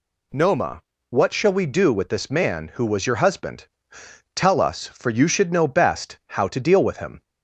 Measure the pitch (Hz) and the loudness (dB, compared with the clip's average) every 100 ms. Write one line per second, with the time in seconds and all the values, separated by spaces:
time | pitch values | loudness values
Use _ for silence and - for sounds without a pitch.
0 | _ _ _ 131 180 160 80 62 _ _ | _ _ _ 0 0 0 -4 -10 _ _
1 | _ 120 190 - 208 190 170 147 185 101 | _ 0 0 2 0 0 -2 2 2 2
2 | 92 107 - 143 156 82 78 - 113 101 | -2 -4 -4 -2 -2 -4 -8 -4 -2 -2
3 | 123 113 180 - 78 60 _ _ _ - | -2 2 0 0 -12 -12 _ _ _ -20
4 | - - _ - 180 165 73 - - - | -20 -20 _ 0 0 2 0 -2 -16 -6
5 | 123 110 160 - 185 175 156 151 135 82 | -4 2 2 2 0 0 0 2 2 0
6 | - - _ - 98 135 123 190 110 - | -12 -18 _ -4 -4 -2 2 4 2 -4
7 | 69 - _ _ | -14 -14 _ _